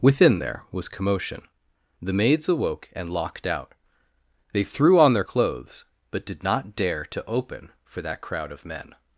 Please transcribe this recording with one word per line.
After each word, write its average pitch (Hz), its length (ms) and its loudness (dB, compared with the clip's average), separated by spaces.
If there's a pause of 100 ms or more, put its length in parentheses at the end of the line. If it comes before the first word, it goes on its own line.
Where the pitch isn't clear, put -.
Within 139 380 6
there 62 320 -8
was 92 180 -6
commotion. 98 540 -4 (580)
The 92 120 -4
maids 127 360 2
awoke 98 440 -2
and 87 140 -8
locked 85 380 -6
out. 78 280 -4 (760)
They 104 120 0
threw 170 360 4
on 143 140 8
their 104 100 0
clothes, 82 640 -2 (260)
but 98 140 -6
did 87 180 -10
not 101 340 -2
dare 87 300 -2
to - 180 -8
open - 460 -6 (140)
for - 180 -10
that 80 180 -8
crowd 78 320 -8
of - 120 -16
men. 80 300 -12 (240)